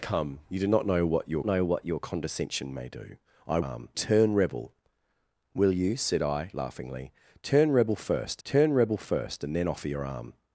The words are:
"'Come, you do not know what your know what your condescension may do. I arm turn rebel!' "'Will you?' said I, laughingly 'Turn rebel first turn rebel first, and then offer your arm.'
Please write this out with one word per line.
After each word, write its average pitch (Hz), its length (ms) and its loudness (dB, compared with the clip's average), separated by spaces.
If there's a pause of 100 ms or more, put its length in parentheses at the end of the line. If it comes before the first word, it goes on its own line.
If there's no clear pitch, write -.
"'Come, 73 380 -2 (100)
you 92 100 -4
do 98 80 2
not 107 180 4
know 87 200 4
what 80 240 0
your 78 160 -2
know 95 180 2
what 85 220 0
your 80 140 -2
condescension 78 760 -6
may 64 160 -8
do. 50 280 -14 (300)
I 82 140 0
arm 64 320 -6
turn 110 420 4
rebel!' 85 400 0 (800)
"'Will 95 180 4
you?' 90 240 0
said 82 260 -2
I, 73 320 -2
laughingly 65 580 -8 (300)
'Turn 151 300 4
rebel 113 240 4
first - 480 -4
turn 151 300 2
rebel 113 240 4
first, 65 460 -4
and 73 120 -4
then 87 140 0
offer 78 200 -4
your 71 160 -2
arm.' 60 280 -8 (220)